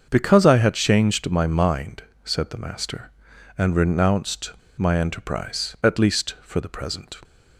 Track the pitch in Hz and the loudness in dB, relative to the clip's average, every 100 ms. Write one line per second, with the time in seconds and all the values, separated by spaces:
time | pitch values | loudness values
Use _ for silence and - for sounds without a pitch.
0 | _ 123 - 202 170 123 110 - - 107 | _ -2 4 6 6 6 2 0 2 4
1 | 107 - - 87 82 82 87 69 67 - | 4 0 -2 0 0 2 2 0 -8 -16
2 | - _ - - 76 - 82 - - - | -20 _ -8 -6 -6 -8 -12 -10 -12 -12
3 | - _ - - - - 92 85 85 85 | -16 _ -20 -20 -16 -2 0 2 2 2
4 | 92 98 - - - - _ - 90 85 | 2 2 -2 -10 -12 -16 _ -4 0 0
5 | 82 - - 53 - - - - 113 110 | -2 -6 -8 -8 -6 -8 -8 0 0 2
6 | 107 - - - - 87 85 - 65 - | 0 0 -6 -12 -8 -8 -6 -12 -12 -12
7 | - - - _ _ | -14 -20 -20 _ _